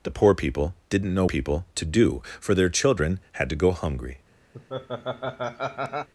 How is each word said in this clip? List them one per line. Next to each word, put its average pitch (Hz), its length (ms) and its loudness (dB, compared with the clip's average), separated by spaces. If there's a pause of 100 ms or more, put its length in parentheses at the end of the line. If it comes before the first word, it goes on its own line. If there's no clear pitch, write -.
The - 80 -4
poor 104 220 6
people 71 400 -2 (160)
didn't 98 240 0
know 95 120 2
people 76 400 -2 (140)
to 80 80 -6
do, 78 360 4 (180)
for - 160 -2
their 92 140 4
children 92 500 0 (140)
had 69 160 -4
to - 60 -4
go 90 160 4
hungry. 67 480 -6 (2000)